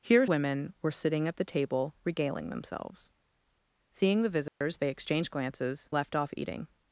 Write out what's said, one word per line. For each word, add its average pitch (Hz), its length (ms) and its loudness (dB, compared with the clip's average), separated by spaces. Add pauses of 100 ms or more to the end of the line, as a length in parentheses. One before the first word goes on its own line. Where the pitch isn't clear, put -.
Here 240 220 8
women 147 480 2 (100)
were 160 80 2
sitting 156 380 0
at 170 80 -6
the - 80 -2
table 139 580 -2
regaling 147 460 -2
themselves. - 600 -10 (840)
Seeing 202 300 4
the 226 60 2
visitors, 151 480 -2
they 143 120 0
exchanged 151 420 0
glances 131 600 -4
left 143 220 -2
off 147 220 -2
eating. - 320 -8 (240)